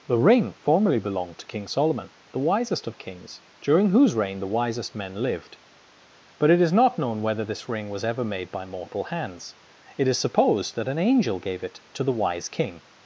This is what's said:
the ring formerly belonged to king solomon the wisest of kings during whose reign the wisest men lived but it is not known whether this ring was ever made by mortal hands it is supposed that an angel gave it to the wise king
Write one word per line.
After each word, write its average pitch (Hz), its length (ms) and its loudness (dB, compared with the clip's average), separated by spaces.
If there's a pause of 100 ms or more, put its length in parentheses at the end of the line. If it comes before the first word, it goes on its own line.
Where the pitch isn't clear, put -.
the 123 100 2
ring 143 380 4
formerly 165 420 2
belonged 95 400 -4
to - 80 -16
king 101 220 -8
solomon 135 420 -2 (220)
the - 80 -4
wisest 190 480 -2
of 110 100 -10
kings - 440 -14 (200)
during 180 300 4
whose 214 240 6
reign 98 240 0
the 95 80 -4
wisest 113 480 -2
men 98 220 -8
lived 104 420 -4 (800)
but 151 100 4
it 175 100 6
is 170 140 4
not 240 240 4
known 117 240 -2
whether 110 240 0
this 104 240 -8
ring 107 220 -4
was 101 120 -4
ever 117 200 -2
made 95 260 -4
by 95 160 -8
mortal 95 400 -6
hands 101 500 -8 (420)
it 135 100 2
is 127 100 0
supposed 147 580 2
that 113 140 -4
an 139 80 -4
angel 170 420 2
gave 92 220 -6
it - 200 -10 (120)
to - 100 -4
the 131 100 2
wise 90 360 -2
king 95 320 -4 (240)